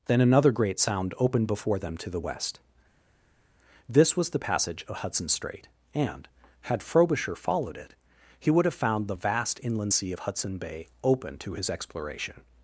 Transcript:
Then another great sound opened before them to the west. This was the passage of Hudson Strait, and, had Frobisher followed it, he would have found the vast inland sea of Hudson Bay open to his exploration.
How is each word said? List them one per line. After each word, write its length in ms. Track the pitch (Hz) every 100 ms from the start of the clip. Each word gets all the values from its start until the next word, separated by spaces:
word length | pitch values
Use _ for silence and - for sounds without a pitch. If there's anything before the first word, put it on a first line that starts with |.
| -
Then 140 | 120
another 300 | 123 131 143
great 280 | 113 104 92
sound 340 | - 101 92 -
opened 280 | 127 127 107
before 320 | 104 - 98
them 180 | 87 80
to 120 | -
the 100 | 87
west. 400 | 73 - - - _ _ _ _ _ _ _ _ _ _ _ - -
This 280 | 123 160 -
was 140 | 165
the 100 | 139
passage 440 | - 92 - 82 -
of 100 | -
Hudson 300 | 95 - 80
Strait, 400 | - - - - _ _
and, 340 | 147 123 67 - _ - _
had 200 | - 113
Frobisher 540 | - 165 170 143 - 87
followed 400 | - 175 104 -
it, 180 | - - _ _ - _
he 100 | -
would 160 | 160 160
have 80 |
found 340 | - 117 107 101
the 60 |
vast 480 | 92 104 113 113 -
inland 320 | 123 113 104
sea 220 | - 95
of 100 | 90
Hudson 360 | - - 101 95
Bay 320 | 85 80 - _
open 340 | 131 131 78 69
to 140 | -
his 160 | 90 95
exploration. 760 | 85 - 82 76 69 - - _ _